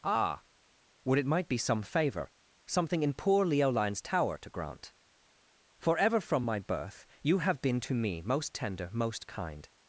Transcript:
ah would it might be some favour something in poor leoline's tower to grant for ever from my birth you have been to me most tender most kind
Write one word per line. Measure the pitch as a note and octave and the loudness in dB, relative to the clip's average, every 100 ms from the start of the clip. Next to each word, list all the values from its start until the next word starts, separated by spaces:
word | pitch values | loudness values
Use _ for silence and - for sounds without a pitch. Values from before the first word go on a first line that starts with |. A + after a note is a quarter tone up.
ah | - A2+ F#2 C#2+ _ _ _ _ _ _ | 0 2 2 -2 _ _ _ _ _ _
would | B2+ C3+ | 2 2
it | |
might | C3+ D#3+ F3+ | 4 0 0
be | A#2+ | -2
some | - A2 | 2 0
favour | G#2 E3+ D3+ F#2 C2+ _ _ _ - | 0 0 0 -2 -8 _ _ _ -4
something | F#3 E3+ E3+ | -2 0 0
in | D3 | 0
poor | C3+ G3 G3 | 0 2 4
leoline's | F#3 C#3+ C#3 A#2 G#2 G2+ | 4 4 4 2 0 -2
tower | - - A#2+ D2+ | -2 0 0 -2
to | - | -8
grant | F#2 D2+ C2 - _ _ _ _ _ _ _ _ _ | -8 -6 -8 -16 _ _ _ _ _ _ _ _ _
for | - D#3+ | 0 2
ever | G#3 A3 | 2 2
from | - C#3+ | 0 0
my | A#2+ G#2+ | 0 -2
birth | - E2+ E2 - - - | -2 -4 -4 -12 -20 -4
you | - F#3 | 0 2
have | E3 D#3 | 2 0
been | C3+ B2 | 0 0
to | - | 0
me | B2+ A2 E2 | 0 0 -2
most | F2+ C#3 - | -2 -2 -2
tender | - A2 F#2 F2 | -6 -6 -4 -4
most | A2+ A#2 - - | -2 -2 -4 -10
kind | - E2+ D2+ - _ | -8 -6 -8 -16 _